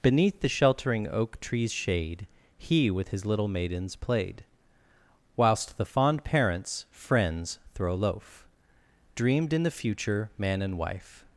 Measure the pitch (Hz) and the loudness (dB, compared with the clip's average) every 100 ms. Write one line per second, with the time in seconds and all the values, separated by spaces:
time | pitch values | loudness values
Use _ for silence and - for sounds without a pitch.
0 | 127 139 196 - 127 - 139 127 135 113 | 6 4 4 2 -4 4 4 4 0 -2
1 | 107 107 113 - - 120 113 - - 87 | -2 -2 -2 -6 -6 -2 -2 -2 -2 0
2 | 80 85 98 _ _ _ - 165 120 95 | -2 -8 -12 _ _ _ 0 2 4 0
3 | 92 95 101 107 104 92 87 87 92 - | -2 -4 -2 0 0 -2 -2 -4 -6 -8
4 | - 117 92 107 - _ _ _ _ _ | -2 -2 -2 -10 -20 _ _ _ _ _
5 | _ _ _ - 113 110 - - 107 135 | _ _ _ 2 4 4 -2 -6 -2 2
6 | 139 151 - 156 110 87 - - - - | 2 2 0 2 2 0 -6 -12 -12 -20
7 | - 127 90 82 85 - - - 90 92 | 0 2 2 -2 -6 -10 -14 -4 -2 0
8 | 101 - - - - _ _ _ _ _ | 0 -2 -12 -20 -20 _ _ _ _ _
9 | _ - 120 139 160 160 165 - 117 104 | _ -2 2 2 2 0 0 -2 -4 -2
10 | - 104 107 - 98 95 98 90 82 90 | -2 -2 -4 -2 -2 0 -2 -2 -4 -6
11 | - - - | -12 -20 -20